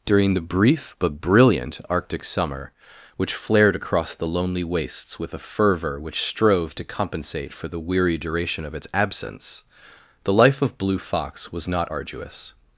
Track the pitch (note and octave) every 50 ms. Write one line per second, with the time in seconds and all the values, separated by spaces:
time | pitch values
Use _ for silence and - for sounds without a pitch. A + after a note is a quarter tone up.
0 | _ - G#2 G2+ G2 G2 F#2+ F2+ E2 F2 F2 F#2 G2+ A#2+ D#3+ C#3+ - - - _
1 | F#2 E2+ D2 D2+ - E2+ F#2+ A2+ C3 B2+ F#2 C2 B1 C#2 C#2+ - - - F2 F2+
2 | - _ - D#2 - - - G2+ F2 D2+ C2+ C#2 C#2 - _ _ _ - - -
3 | - - _ - F#2+ - - - - - G#2+ G#2+ G#2+ G2+ F2 F#2+ - - - E2+
4 | E2 - - - E2+ E2 E2 F2 F2+ F#2 F2+ F2+ F2 E2 F2 E2+ D2 B1+ - -
5 | - - - - E2+ E2 - D#2 - - - - G#2+ G#2 F#2 E2 E2 D2+ C#2 C#2+
6 | D#2 D#2 - - - - - - A2 G#2+ G2+ F2+ E2+ D#2 - - E2+ - - -
7 | G2+ F2 - E2 D#2 - - C#2+ C#2+ C#2 - - - D#2+ E2 E2+ D#2+ E2+ F#2 F#2
8 | F#2 F2 E2 D#2 E2 E2 D#2+ E2+ F2 E2+ - - D#2+ D2 D2 - - - - F#2+
9 | G#2 G#2 - - - G#1+ G1+ - - - - - _ _ _ _ - - - _
10 | _ _ _ _ _ - G2 G#2+ A#2 C3+ C3+ - C#3 B2 - _ G2 G2 F#2+ F2+
11 | - - - E2 D2+ C#2+ - - - - - F2 E2 F2+ F2 F2 E2+ - E2+ E2
12 | D#2+ - - - - - - - - - - _ _ _ _